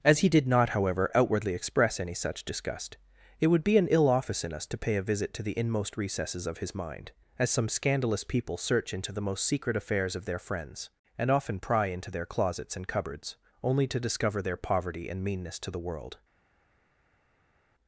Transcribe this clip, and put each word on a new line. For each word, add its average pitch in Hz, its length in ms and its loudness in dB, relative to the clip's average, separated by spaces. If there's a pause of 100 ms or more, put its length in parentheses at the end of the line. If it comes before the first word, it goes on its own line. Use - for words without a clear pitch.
As 151 160 8
he 190 100 4
did 147 180 6
not, 123 220 6
however, 95 440 2
outwardly 107 400 4
express - 460 0
any 87 160 -4
such - 300 -4
disgust, - 520 -6 (420)
it 160 80 4
would 165 160 6
be 214 140 6
an 185 120 6
ill 156 180 8
office 127 360 2
in 82 100 -6
us 78 140 -8
to 120 100 -4
pay 110 180 0
a 98 80 0
visit 104 300 0
to - 100 -10
the 104 140 -4
inmost 113 400 -2
recesses 90 500 -4
of 82 120 -6
his - 160 -6
mind, 82 360 -8 (260)
as 123 140 2
some 113 180 0
scandalous 131 540 0
people 117 340 -2
search - 360 0
into 92 180 -6
the 101 100 -4
most 98 240 -2
secret - 300 -2
affairs 95 400 -2
of 90 100 -8
their 90 140 -4
friends, 80 500 -8 (280)
and 120 120 -2
often 131 300 0
pry 110 280 0
into 92 240 -6
their 87 140 -4
closets - 520 -2
and 90 100 -8
cupboards, 76 500 -6 (240)
only 131 260 2
to 127 120 -2
discover 107 420 0
their 90 160 -2
poverty 87 520 -2
and 92 140 -4
meanness 92 360 -4
to - 120 -6
the 90 80 -6
world. 82 400 -8 (1700)